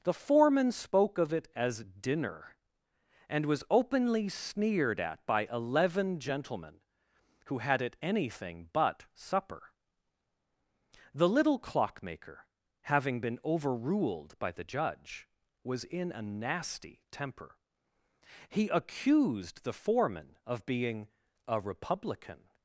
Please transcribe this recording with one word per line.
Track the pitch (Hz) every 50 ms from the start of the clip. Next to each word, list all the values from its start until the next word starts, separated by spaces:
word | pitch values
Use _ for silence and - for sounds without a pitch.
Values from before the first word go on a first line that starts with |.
| _
The | 180 170
foreman | - - - 285 302 302 302 277 277 262 247
spoke | 220 - - - - 190 202 202 -
of | 180 170 151
it | 160 160 - - _
as | 113 120 123 117 110
dinner | 113 98 92 101 - 127 139 165 143 98 80 78 - - - _ _ _ _ _ _ _ _ _ _ _ _ _ - -
and | 143 151 156
was | 147 151 139 - _
openly | 180 233 247 254 277 262 247 240 226 226 208 196
sneered | - - - - - 202 208 220 214 180 143 120 107 -
at | 87 82 78 - _
by | - 110 107 107
eleven | - 120 120 117 117 127 151 180 185 165 196 196 190 185 156
gentlemen | 123 151 135 143 139 - 127 95 80 76 80 _ _ _ _ _ _ _ _ _ _ _ _ _ _
who | - 143
had | 120 - 139 135 123
it | 123 120 - _
anything | - - 220 220 151 113 - - - 90 85 85 85 82
but | - 151 156 104 78 - - _ _
supper. | - - - - 190 - - - - - - _ _ _ _ _ _ _ _ _ _ _ _ _ _ _ _ _ _ _ _ _ _ _ _ - - - - -
The | 139 170
little | 175 214 285 311 311 285
clockmaker, | 233 - - - 147 110 101 - - - 87 82 - - - 69 - - _ _ _ _ _ _ _ _
having | - 147 143 131 143 123 120
been | 107 117 117 - -
overruled | 151 165 170 143 139 127 117 113 139 190 214 180 117 90 78 73 80 -
by | _ 104 92
the | 87 - 73
judge, | - - 135 160 120 76 - - - - - - _ _ _ _ _ _ _ _
was | 127 127 120 113
in | - - 180 180 180
a | - 113
nasty | 107 104 101 104 113 127 156 180 156 - - - - - - _ _ _
temper. | - - 143 135 - - 80 - - _ _ _ _ _ _ _ _ _ _ _ _ _ _ - - - - _
He | - 196 214
accused | 208 165 170 - - - - - 262 294 311 277 185 117 101 90 85 - - -
the | 123 -
foreman | - - - 226 247 220 135 95 80 - - - _ _
of | 113 123 113 -
being | - 127 120 123 117 113 107 104 - _ _ _ _ _ _ _
a | - 113 110
republican. | 92 101 92 _ - - 175 190 - 196 107 - - - 85 - _ _ _ _